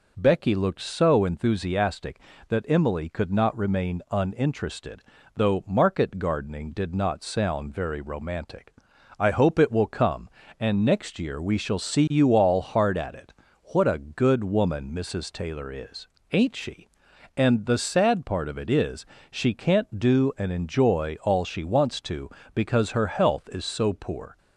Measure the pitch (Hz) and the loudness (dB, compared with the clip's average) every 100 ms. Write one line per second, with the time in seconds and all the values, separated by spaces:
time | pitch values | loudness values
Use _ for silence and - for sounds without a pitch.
0 | _ - 127 170 120 98 95 - - - | _ 2 4 4 2 2 0 -2 -12 2
1 | 165 131 95 87 120 104 92 92 101 - | 4 6 4 0 0 0 0 0 0 -2
2 | 69 - - - - 113 - 165 143 87 | -12 -14 -20 -20 -4 -4 2 2 2 0
3 | 82 - 92 101 113 - 101 95 90 87 | -4 -4 0 2 2 0 0 0 0 -4
4 | - 101 95 107 139 - 82 - - 98 | -4 -2 -2 0 -2 -2 -8 -8 -14 -16
5 | _ - _ - 104 95 - 98 185 - | _ -20 _ 0 2 2 0 2 2 2
6 | 113 95 87 76 71 76 78 80 92 92 | -2 -2 -2 -2 -4 -8 -8 -6 -4 -2
7 | 98 73 - - 98 73 73 71 87 76 | -2 -4 -6 -2 -2 -2 -6 -6 -4 -6
8 | 71 73 80 87 - - _ _ _ _ | -6 -8 -6 -8 -8 -16 _ _ _ _
9 | _ - 104 101 151 165 143 110 104 - | _ 0 0 4 4 6 4 4 0 2
10 | 113 64 58 _ - - 110 101 113 208 | 0 0 -12 _ -20 -4 0 2 2 2
11 | - - 78 69 90 104 - 95 - - | -2 -10 -8 -4 -2 -2 0 -4 0 0
12 | 156 147 139 113 95 92 - 113 104 90 | 2 4 6 6 4 2 0 0 0 0
13 | 67 - - _ _ _ - 175 170 78 | -6 -12 -20 _ _ _ -4 0 2 0
14 | 71 - 127 131 98 104 98 73 69 85 | -6 0 2 2 0 2 2 0 -6 -8
15 | 87 92 80 - 85 76 67 67 62 - | -6 -8 -8 -8 -8 -6 -8 -10 -12 -16
16 | - _ _ 170 254 - - - - _ | -20 _ _ 0 0 -2 -14 -14 -20 _
17 | _ _ - - 131 120 107 120 - 175 | _ _ -10 0 2 2 2 -2 0 2
18 | 214 220 - 92 76 69 71 143 76 65 | 2 0 -2 -4 -4 -6 -2 0 0 -6
19 | - - - - 127 107 - 196 - 101 | -16 -20 -16 -2 -2 0 2 2 0 0
20 | 120 131 135 - 98 87 85 - 127 85 | 2 4 2 -2 -4 -2 -2 2 2 2
21 | 78 78 - 92 87 - 80 123 139 - | -2 -4 0 0 -2 -6 -2 0 0 -4
22 | - 78 67 - - - 107 120 107 117 | -8 -8 -8 -16 -8 -4 0 0 0 -2
23 | 104 - 165 73 - 92 - - 110 92 | -2 2 0 0 -8 -10 -8 -2 -2 -2
24 | - 71 - - _ | -8 -10 -12 -20 _